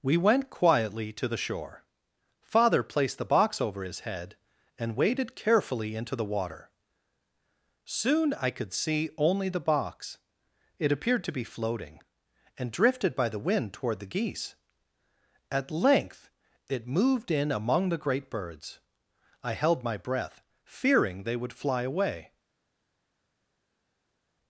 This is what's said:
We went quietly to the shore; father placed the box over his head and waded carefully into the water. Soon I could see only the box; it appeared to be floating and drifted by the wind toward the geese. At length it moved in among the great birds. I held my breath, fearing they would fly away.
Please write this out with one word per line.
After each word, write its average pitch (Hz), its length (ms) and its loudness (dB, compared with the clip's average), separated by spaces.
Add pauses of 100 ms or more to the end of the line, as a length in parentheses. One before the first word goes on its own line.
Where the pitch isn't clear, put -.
We 143 140 2
went 220 320 2
quietly 110 640 2
to - 140 -4
the 113 100 -2
shore; - 480 -6 (560)
father 220 400 4
placed 139 380 -2
the 123 120 -2
box 185 300 4
over 101 220 -2
his 90 160 -8
head 92 360 -8 (400)
and 113 200 -4
waded 226 400 0
carefully 117 600 0
into 113 200 -4
the 113 100 -2
water. 98 460 -4 (1120)
Soon 302 480 2
I 131 160 0
could 104 240 -6
see 156 460 -2
only 190 280 2
the 170 200 -2
box; 131 500 0 (600)
it 147 120 2
appeared 202 340 0
to 170 60 -4
be 135 120 -6
floating 110 580 -6 (560)
and 123 140 -4
drifted 190 440 2
by 123 140 2
the 107 80 -4
wind 127 360 -2
toward 110 260 -2
the 98 120 -10
geese. - 440 -4 (960)
At 139 180 -2
length 165 600 2 (360)
it 120 200 -4
moved 226 420 2
in 147 220 2
among 127 380 2
the 165 120 -2
great 139 300 -2
birds. 85 480 -8 (640)
I 120 100 -4
held 151 300 2
my 113 140 -2
breath, 123 440 -4 (240)
fearing 110 600 0
they 117 100 0
would 120 180 -4
fly 127 300 -2
away. 131 480 -4 (2250)